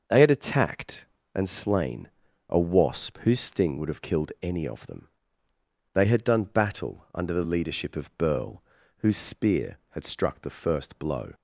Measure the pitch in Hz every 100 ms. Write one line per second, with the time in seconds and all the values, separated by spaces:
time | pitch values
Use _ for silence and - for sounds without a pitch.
0 | _ 120 147 139 - 139 101 - - -
1 | - _ _ - 95 - 101 98 69 57
2 | - _ _ _ - 87 85 92 73 -
3 | - - 117 117 - - 87 69 76 76
4 | - 82 78 - 87 87 71 55 - 50
5 | - _ _ _ _ _ _ _ _ 95
6 | 101 117 120 113 95 110 104 - 58 -
7 | _ - 87 87 85 85 82 - - -
8 | 71 - 82 69 50 - _ _ _ _
9 | 110 101 - - 110 82 50 - _ 76
10 | - - 78 - 71 - 85 76 - -
11 | 78 67 50 -